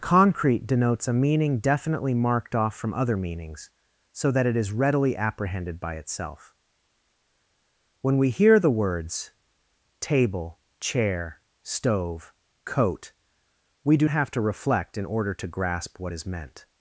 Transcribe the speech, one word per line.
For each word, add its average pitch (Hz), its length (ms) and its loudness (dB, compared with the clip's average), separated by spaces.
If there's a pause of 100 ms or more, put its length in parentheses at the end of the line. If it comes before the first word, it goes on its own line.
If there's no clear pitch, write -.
Concrete 175 640 2
denotes 120 400 2
a 123 60 0
meaning 143 460 2
definitely 139 540 0
marked 120 400 0
off 110 220 0
from 110 180 -6
other 120 220 0
meanings 82 540 -8 (420)
so - 200 -2
that 127 140 2
it 117 120 2
is 104 140 0
readily 139 440 2
apprehended 92 640 -4
by 82 160 -6
itself. 78 580 -10 (1500)
When 135 160 2
we 135 120 4
hear 214 300 6
the 170 120 4
words, 90 600 -2 (680)
table, 92 600 0 (200)
chair, 90 640 -2 (220)
stove, 87 680 -2 (320)
coat, - 480 -2 (680)
we 151 140 4
do 151 120 4
have 147 240 -2
to 127 80 -2
reflect 107 560 -2
in 101 80 -4
order 101 300 -4
to - 120 -8
grasp 87 520 -6
what 90 140 -6
is 82 160 -10
meant. 82 400 -10 (140)